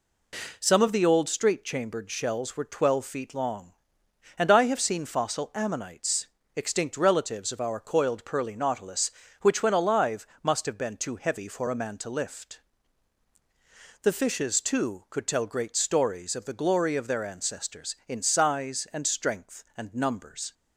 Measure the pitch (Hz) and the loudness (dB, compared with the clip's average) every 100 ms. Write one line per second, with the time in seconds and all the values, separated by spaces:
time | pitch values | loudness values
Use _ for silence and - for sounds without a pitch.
0 | _ _ _ - - - - 190 220 208 | _ _ _ -14 -14 -4 4 6 6 4
1 | 175 165 151 - 220 180 - 135 113 113 | 6 6 4 2 2 2 -4 -6 -4 -8
2 | 98 - 127 113 127 - 143 - 147 135 | -8 -4 -2 -2 -4 -6 -8 2 2 2
3 | 127 139 131 135 123 107 87 _ _ _ | -2 -10 -8 -4 -4 -4 -12 _ _ _
4 | _ _ - - 175 208 247 254 - 180 | _ _ -20 -2 6 8 6 0 0 -2
5 | 147 131 117 - 147 - 214 147 95 85 | -2 -2 -2 -4 -6 -4 -2 -4 -8 -8
6 | - - - _ _ - - - 156 135 | -4 -4 -4 _ _ -8 -2 -2 -2 2
7 | 185 175 - 107 92 127 117 110 - 160 | 4 4 0 -6 -6 -4 -4 -4 0 2
8 | 135 117 - 143 117 104 139 120 92 95 | 2 -2 -4 -4 -2 -2 -2 -2 -6 -4
9 | - - - _ 202 196 220 190 180 220 | -4 -4 -20 _ 2 4 2 4 4 4
10 | 135 110 - - 156 151 - 107 120 104 | 2 -2 -10 -4 0 0 -2 -4 -6 -6
11 | - 117 165 127 101 - 123 120 110 104 | -8 -2 -4 -4 -8 -4 -4 -2 -4 -6
12 | 117 131 131 - - - _ _ _ _ | -6 -6 -6 -10 -18 -20 _ _ _ _
13 | _ _ _ _ _ _ _ - - _ | _ _ _ _ _ _ _ -20 -20 _
14 | 208 - 175 - 135 - - 262 139 92 | 0 2 0 0 0 0 0 0 0 -4
15 | _ - - 135 113 127 117 - - 160 | _ -6 -2 -2 0 -4 -2 -2 2 4
16 | 127 90 87 127 107 107 156 185 165 147 | 4 0 -6 -8 -6 -2 2 4 2 0
17 | 117 120 104 92 - 98 - 85 - - | -2 -2 -2 -4 -6 -6 -8 -8 -12 -12
18 | - 120 - - 156 139 135 131 - 156 | -8 -2 0 4 4 2 -4 -6 -6 -4
19 | 143 - 139 101 - - _ - 107 113 | -2 0 -2 -2 -10 -20 _ -12 -8 -2
20 | 135 107 76 - - _ _ | -2 -2 -10 -12 -12 _ _